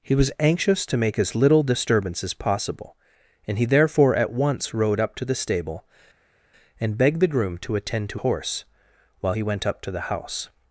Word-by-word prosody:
He 135 - +1
was 135 0 +3
anxious 170 +5 +3
to 130 - -1
make 110 -3 0
as 95 -2 0
little 140 +6 +6
disturbance 115 - 0
as - - -3
possible, - - -4 0.5
and 105 0 -3
he 120 - +3
therefore 145 +1 +5
at 120 - +1
once 140 +2 -1
rode 110 -1 +1
up 110 - -1
to 130 - -6
the 130 +1 -1
stable, 80 -8 -4 1.0
and 110 -1 -3
begged 145 +6 +3
the 185 - +5
groom 100 - -2
to 105 +2 -4
attend 105 +1 -4
to - - -8
horse - - -2 0.6
while 95 -1 -1
he 110 - -3
went 105 -2 -3
up - - -3
to - - -7
the - - -6
house. - - -5
115 Hz, 195 wpm, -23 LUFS, 105-140 Hz, 1.0 s, little